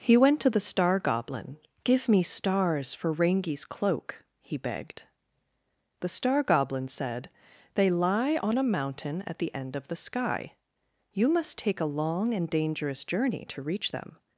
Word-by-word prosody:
He 235 -1 +8
went 275 +4 +7
to 265 - +5
the 215 -4 +1
Star 185 0 +3
goblin." 130 -3 -3 0.3
Give 255 -1 +3
me 200 -5 +6
stars 175 -7 0
for 165 -2 -1
Rangi's 170 -2 +1
cloak," 195 -9 -3 0.2
he - - -6
begged. - - -7 1.0
The 180 - -3
Star 260 +9 +3
goblin 135 - +2
said," 130 -2 -5 0.5
They 195 -2 +4
lie 200 - +2
on 225 -5 0
a 265 -2 +2
mountain 145 +1 -3
at 165 - -7
the 170 - -3
end 130 0 -7
of 140 - -7
the 170 - -4
sky. 250 +8 -3 0.6
You 215 +6 +3
must 330 -1 0
take 205 -4 -1
a 155 -3 -1
long 165 +10 0
and 175 -6 -2
dangerous 155 -3 -1
journey 225 - -1
to 140 - -7
reach 165 +9 -1
them." - - -9
180 Hz, 165 wpm, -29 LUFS, 150-220 Hz, 1.0 s, He